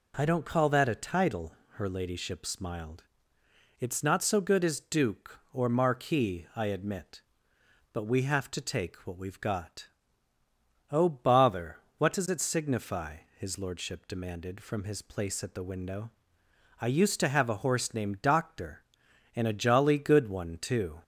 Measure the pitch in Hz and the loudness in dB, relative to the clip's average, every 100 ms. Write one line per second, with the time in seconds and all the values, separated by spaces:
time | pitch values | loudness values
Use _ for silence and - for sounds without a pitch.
0 | _ - 151 170 131 170 151 143 131 104 | _ -2 2 0 2 2 4 6 4 0
1 | - 175 190 87 80 - _ - 101 92 | -2 2 2 0 -8 -14 _ -6 -4 -2
2 | 90 87 - 90 - - 92 87 80 82 | -4 -4 -6 -8 -8 -6 -6 -6 -10 -14
3 | _ _ _ _ _ _ _ _ 123 - | _ _ _ _ _ _ _ _ -6 0
4 | 147 175 - 214 180 196 175 139 _ 160 | 2 2 2 0 4 2 2 -2 _ 2
5 | 123 95 - - _ 127 123 120 127 123 | 2 0 -16 -20 _ -2 2 4 2 2
6 | - 160 110 87 85 117 104 98 101 95 | -2 0 0 -2 -8 -4 -2 -2 -4 -6
7 | - - _ _ _ _ _ _ _ 117 | -8 -20 _ _ _ _ _ _ _ -8
8 | 107 127 135 143 - - - 123 87 - | 0 0 2 -2 -2 -10 -4 -4 -6 -8
9 | - 90 95 - 107 92 85 - - _ | -14 -10 -10 -6 -4 -4 -6 -18 -20 _
10 | _ _ _ _ _ _ _ _ _ 147 | _ _ _ _ _ _ _ _ _ 0
11 | 180 139 131 127 131 92 82 - _ _ | 0 2 4 8 6 4 -10 -16 _ _
12 | 156 202 180 180 - 165 151 117 - 95 | 0 0 -4 -4 -2 -2 0 -2 -2 -6
13 | 76 76 _ _ 98 90 95 87 - 87 | -6 -14 _ _ -8 -6 -6 -6 -8 -10
14 | - 92 90 87 92 92 - 110 98 101 | -10 -8 -8 -8 -10 -12 -8 -6 -6 -8
15 | - - 101 - 98 - 92 92 92 98 | -8 -6 -4 -6 -8 -8 -8 -6 -6 -8
16 | 113 _ _ _ _ _ _ _ 117 143 | -10 _ _ _ _ _ _ _ -2 2
17 | 202 - 151 143 120 104 135 123 - 110 | 2 2 0 2 0 0 0 0 -2 -4
18 | 104 98 139 156 165 - 82 - _ _ | -4 0 2 2 0 -12 -12 -12 _ _
19 | _ _ _ - 113 104 120 123 143 147 | _ _ _ -2 -2 0 4 6 6 2
20 | 139 151 113 95 85 82 - 120 87 78 | 6 4 4 -6 -6 -8 -2 -2 -2 -6